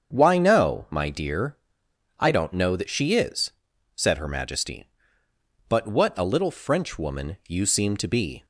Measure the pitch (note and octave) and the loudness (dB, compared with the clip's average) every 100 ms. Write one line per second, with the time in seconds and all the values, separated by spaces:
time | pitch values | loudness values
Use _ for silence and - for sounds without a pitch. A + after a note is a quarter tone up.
0 | _ B2 D#3 F3+ F3+ G#3+ D#2+ A1 - D2+ | _ 4 6 6 6 6 4 0 -4 -2
1 | D2 C#2+ D2 D#2 C3+ - _ _ _ _ | -2 -2 -4 -2 -4 -6 _ _ _ _
2 | _ _ D#3 A#2+ D#2+ F2+ F#2 F#2 - - | _ _ 2 2 0 0 0 0 -4 -2
3 | C#3+ A#3 - - - _ _ _ _ - | 0 0 -2 -4 -8 _ _ _ _ -2
4 | - E2 D2+ C#2 C2 C2+ - - - _ | -2 0 -4 -6 -6 -6 -8 -10 -18 _
5 | _ _ _ _ _ _ _ A#2 G#2+ A2 | _ _ _ _ _ _ _ -2 0 0
6 | G#3+ - F#2 C#3 F#3 - - D#3+ D#3+ - | 0 0 -2 0 -2 -6 -2 -2 -2 -6
7 | D2+ C#2 C#2+ - - F2 G2 - G2+ G2+ | -6 -4 -8 -10 -8 -4 0 0 0 -2
8 | F2+ A#2+ E2+ - | -2 -2 -2 -8